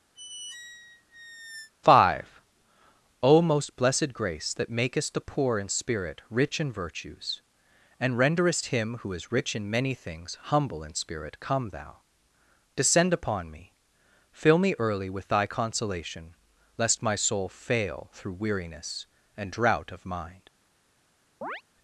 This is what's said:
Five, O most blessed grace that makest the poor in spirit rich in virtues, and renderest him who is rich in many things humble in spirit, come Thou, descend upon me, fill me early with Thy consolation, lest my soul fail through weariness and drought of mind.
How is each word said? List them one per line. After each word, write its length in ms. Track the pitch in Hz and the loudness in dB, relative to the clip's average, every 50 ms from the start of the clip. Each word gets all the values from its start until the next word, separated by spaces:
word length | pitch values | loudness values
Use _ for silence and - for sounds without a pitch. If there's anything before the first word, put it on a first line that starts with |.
| _ _ _ 1077 1077 - - 1077 - 960 960 988 960 988 988 988 988 960 988 988 _ _ - 960 960 960 932 932 932 932 906 - 906 - _ _ - | _ _ _ -20 -18 -16 -14 -14 -14 -14 -14 -16 -16 -18 -20 -20 -20 -20 -20 _ _ _ -20 -20 -20 -20 -20 -18 -18 -16 -14 -16 -16 -18 _ _ 8
Five, 560 | 160 139 120 98 90 76 - - - - - _ _ _ _ _ _ _ _ _ _ _ _ _ _ _ _ | 10 10 10 10 8 4 -2 -8 -16 -20 -20 _ _ _ _ _ _ _ _ _ _ _ _ _ _ _ _
O 200 | - 131 151 165 | 6 8 8 8
most 340 | 175 165 147 147 - - _ | 8 6 2 0 0 -4 _
blessed 380 | - 123 131 135 - 120 113 - | 0 2 2 2 2 -2 -4 -2
grace 400 | - 110 95 80 76 - - - | -2 -2 -2 -2 -4 -6 -8 -4
that 160 | - 120 - | -4 -4 -4
makest 420 | 117 117 123 131 - 156 147 - | 0 -2 -2 0 0 -2 -4 -2
the 80 | - 156 | -6 -6
poor 380 | - - - - 139 127 117 104 | -8 -4 -2 0 2 2 2 0
in 100 | 98 95 | -2 -2
spirit 540 | - - - - 117 104 92 78 73 - - _ | -4 -4 -2 -2 -2 -2 -2 -6 -8 -12 -14 _
rich 280 | 110 120 143 143 - - | 0 0 0 0 0 -4
in 140 | 160 139 | -4 -4
virtues, 680 | 110 101 87 82 - - - 82 - - - - - - _ _ _ _ _ _ _ _ _ _ _ _ | -4 -6 -8 -6 -8 -12 -12 -12 -16 -12 -10 -10 -10 -10 _ _ _ _ _ _ _ _ _ _ _ _
and 160 | 123 131 123 | -2 -2 2
renderest 520 | 117 127 143 165 165 175 175 156 - - - | 4 4 4 4 4 2 2 2 0 -2 0
him 280 | - 120 107 110 120 117 | 0 0 0 -2 -6 -8
who 100 | - 101 | -6 -6
is 180 | 92 85 - - | -6 -6 -6 -2
rich 240 | 117 120 - - - | -2 0 0 -2 -6
in 140 | 120 104 101 | -6 -4 -2
many 240 | 107 120 131 135 | 0 0 0 0
things 460 | 131 - - - 80 80 85 87 - - - | -4 -6 -8 -12 -12 -12 -12 -14 -16 -14 -4
humble 380 | - 147 147 147 113 82 78 | 2 2 2 2 0 -4 -8
in 120 | 78 76 80 | -10 -8 -8
spirit, 460 | - - - 82 78 78 73 - _ | -8 -8 -6 -8 -8 -8 -10 -12 _
come 280 | - - 139 135 123 101 | -4 -2 -2 -2 -2 -6
Thou, 280 | 85 71 73 67 - - _ _ _ _ _ _ _ _ _ _ _ _ _ _ _ | -10 -12 -14 -16 -20 -20 _ _ _ _ _ _ _ _ _ _ _ _ _ _ _
descend 380 | - 135 - - 175 175 185 | 0 2 4 4 4 4 4
upon 380 | 175 - - 131 110 95 82 80 | 2 0 0 -4 -4 -4 -6 -10
me, 240 | 78 80 90 - _ _ _ _ _ _ _ _ _ _ _ _ | -14 -18 -20 -20 _ _ _ _ _ _ _ _ _ _ _ _
fill 240 | _ - - 156 156 | _ 4 6 6 6
me 180 | 175 190 196 170 - | 6 4 2 0 0
early 320 | 117 110 104 98 95 95 | 0 -2 -2 -2 -6 -6
with 180 | 95 98 - _ | -8 -10 -2 _
Thy 160 | 110 104 104 | 2 2 2
consolation, 840 | - - - 117 113 - - 117 104 92 87 80 - - 85 82 82 85 _ _ _ _ _ _ _ _ - | 0 -2 -4 -4 -4 -4 -4 -4 -4 -4 -6 -8 -10 -12 -12 -14 -16 -20 _ _ _ _ _ _ _ _ -2
lest 240 | 113 113 - - | 0 0 0 0
my 140 | - 110 104 | 0 0 0
soul 320 | - - - 113 101 95 92 | 0 0 0 0 0 -4 -6
fail 600 | - - - - 123 117 104 90 65 - - - - | -8 -14 -4 -2 0 0 0 -2 -6 -8 -12 -16 -20
through 240 | - - 104 92 90 | -12 -10 -10 -6 -4
weariness 680 | 107 107 104 95 87 82 80 76 - - - - - _ _ _ _ _ _ | -2 -2 -2 -2 -4 -8 -12 -12 -12 -12 -12 -12 -12 _ _ _ _ _ _
and 160 | - 101 92 | -10 -10 -8
drought 400 | 87 110 117 117 101 73 - - | -2 2 2 4 2 2 -2 -10
of 140 | 95 90 _ | -16 -12 _
mind. 340 | 92 90 87 80 85 92 92 _ - _ _ _ _ _ _ _ _ _ _ _ _ _ _ _ _ _ _ - - 539 807 _ _ _ _ | -8 -8 -6 -8 -10 -14 -20 _ -20 _ _ _ _ _ _ _ _ _ _ _ _ _ _ _ _ _ _ -10 -10 -10 -12 _ _ _ _